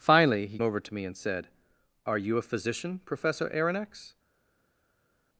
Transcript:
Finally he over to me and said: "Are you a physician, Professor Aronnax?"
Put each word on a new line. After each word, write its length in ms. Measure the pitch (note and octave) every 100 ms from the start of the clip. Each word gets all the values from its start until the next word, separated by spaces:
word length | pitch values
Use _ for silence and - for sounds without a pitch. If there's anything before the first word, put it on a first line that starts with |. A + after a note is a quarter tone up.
Finally 460 | - D#3+ D#3 G#2+ G2+
he 100 | G#2+
over 180 | A#2 G#2
to 140 | -
me 100 | G#2 F#2+
and 120 | F2+
said: 300 | G#2+ F#2 E2+ _ _ _ _ _ -
"Are 120 | G#2+
you 200 | G2+ A#2
a 60 |
physician, 580 | - A2+ A#2 A2+ F3 F#3
Professor 460 | - C#3 D#3+ D3 D#3+
Aronnax?" 640 | D#3 E3 F#3+ G#3+ - - _ _ _ _ _ _ _ _ _ _ _ _